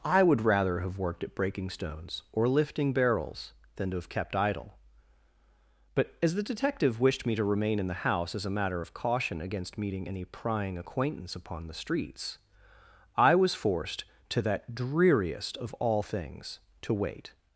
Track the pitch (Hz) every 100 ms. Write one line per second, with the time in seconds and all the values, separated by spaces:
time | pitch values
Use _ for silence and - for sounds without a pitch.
0 | 151 185 180 123 110 101 95 87 92 95
1 | 90 85 - - 98 98 92 - 82 78
2 | 87 - - 110 120 139 151 - 143 131
3 | 123 104 71 - - - _ - 95 90
4 | - - 90 98 104 73 98 - - -
5 | _ _ _ _ _ _ _ _ _ -
6 | - - 165 180 208 220 277 - 139 113
7 | 131 - 123 110 104 101 107 107 92 87
8 | 131 95 87 107 98 101 95 90 82 -
9 | 120 123 - 82 90 98 90 - 101 95
10 | 90 95 90 - 117 107 98 90 - -
11 | 139 - 90 - - 82 82 - - 165
12 | 73 - - - _ _ - - - -
13 | _ - 123 180 180 - 107 85 - -
14 | - _ _ 120 107 101 - 120 127 151
15 | 180 131 87 - - - 113 - 120 107
16 | 101 104 78 80 - - _ _ - 104
17 | 90 - - _ _